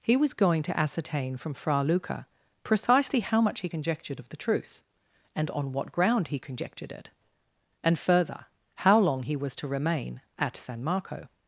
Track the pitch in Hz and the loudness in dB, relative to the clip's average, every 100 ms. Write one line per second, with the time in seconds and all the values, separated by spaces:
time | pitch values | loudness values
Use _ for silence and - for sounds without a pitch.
0 | - 254 294 - 185 160 151 - 151 - | 4 4 2 4 4 4 0 0 0 -2
1 | - 147 131 131 156 139 - 139 139 180 | -4 -4 -4 -6 -8 -6 0 0 2 0
2 | - - - _ _ _ - 214 - 254 | -2 -8 -8 _ _ _ 0 0 4 4
3 | 277 254 190 226 220 - 175 160 151 160 | 4 -2 2 2 2 0 -6 -4 -2 -4
4 | - 131 - - - 190 - - _ _ | -6 -10 -10 -6 0 0 -2 -20 _ _
5 | _ _ _ - 151 - 135 131 - - | _ _ _ -4 -2 -2 -4 -4 -4 0
6 | 185 240 160 139 - 123 120 - - - | 2 2 0 -4 -6 -8 -8 -8 -10 -12
7 | - _ _ _ _ _ _ _ 165 170 | -14 _ _ _ _ _ _ _ 0 2
8 | - 180 156 - - _ _ - 190 220 | 4 4 4 -6 -14 _ _ 2 6 6
9 | 180 131 120 143 135 - 139 139 156 160 | 6 0 -2 -2 -4 -6 -4 -2 0 -2
10 | 123 123 _ - 143 - - 117 139 185 | -4 -10 _ -4 -4 -4 -10 -6 -4 -4
11 | - 139 - _ | -4 -12 -12 _